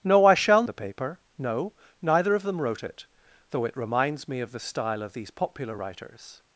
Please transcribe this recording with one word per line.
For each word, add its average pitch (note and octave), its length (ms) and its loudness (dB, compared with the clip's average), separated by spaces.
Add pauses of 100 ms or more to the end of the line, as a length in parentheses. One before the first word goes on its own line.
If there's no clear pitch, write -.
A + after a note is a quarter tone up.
No, G3 220 6
I G3 80 10
shall G#3+ 320 6
the A#2+ 80 -6
paper. B2+ 460 -8 (180)
No, C3 360 -4 (280)
neither F3 340 2
of G3 80 -2
them F#3+ 180 -4
wrote A2+ 220 -4
it, - 240 -14 (440)
though B2 140 -2
it A2+ 120 -6
reminds B2+ 500 -2
me C3 140 -6
of A#2 120 -8
the A#2+ 60 -12
style A2 440 -6
of G#2 100 -10
these G#2+ 180 -12
popular A#2 460 -8
writers. - 680 -14 (140)